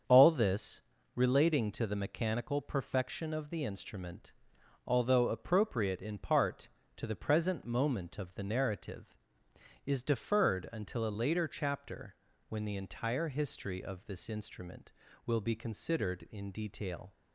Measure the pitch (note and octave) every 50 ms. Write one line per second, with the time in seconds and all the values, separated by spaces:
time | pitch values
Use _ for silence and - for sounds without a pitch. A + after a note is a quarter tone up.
0 | _ _ B2+ B2+ C#3 E3 D#3+ C#3+ A2 F#2+ F#2+ G#2+ - - - - _ _ _ _
1 | _ _ _ B2 B2 B2 B2+ C#3 D3+ E3+ D#3 C3+ A2+ G#2 - - A#2 G2 G2+ G2+
2 | G2 - - - A#2 A2 A2 A#2+ - - C#3+ D3 - - - C#3 - - - C3
3 | B2 - - - E3 D#3 D#3 D#3 D3 D3 E3+ E3 C#3+ A2 G2 - - - - F#2+
4 | F2+ F2 F2 - - - - _ - - _ _ - - - _ _ - B2 B2+
5 | A#2 A#2+ C3 B2 B2 G#2+ A#2 - _ - F3+ F#3+ A3 - - - G#2 F#2+ F#2 -
6 | F#2 G#2+ G#2+ G2+ - - D#3 C#3+ A2 F#2 - - - - _ _ _ _ _ -
7 | - G#2+ G#2+ - - - D3 E3 D#3+ F3+ F3+ C3+ - A#2 A#2 A#2+ C#3+ D3+ B2+ G2+
8 | F2 E2+ - - F#2+ F2+ - - G2+ G2 A2 B2+ C3+ A#2+ G#2 - - - F#2 F2
9 | F2+ _ - _ _ _ _ _ _ _ _ - - - - _ _ - C#3+ B2+
10 | - - C#3 - - - G#3 G#3 F#3 A#2+ F#2+ F#2 E2 - - A2 G#2+ - - A#2+
11 | A2+ A2 G#2 G#2 A#2 C#3+ E3 F3 E3+ D3+ - - D#3 C#3+ C#3+ - - - F#2+ F2+
12 | F#2 G2 - _ _ _ _ _ _ _ A2 G#2+ G#2+ G#2+ G2+ G2 G2 - - -
13 | - A2+ A#2+ C#3+ E3 D#3 B2+ D3 D3 - - - - G2+ F#2 F#2 - - F#2+ F2+
14 | - - F#2+ - - - G#2+ G#2+ G#2 - - - F#2 F2 E2+ - - - _ _
15 | - - - - _ - A#2 A2+ G2+ A#2 A2 - - A#2 G#2+ - - - E3 D3+
16 | A2 F#2 F#2 F2 - - A2+ G2+ G2+ G2+ F#2 A2 G#2+ G#2 - - G#2+ F#2 F2 -
17 | F2+ F#2+ _ _ _ _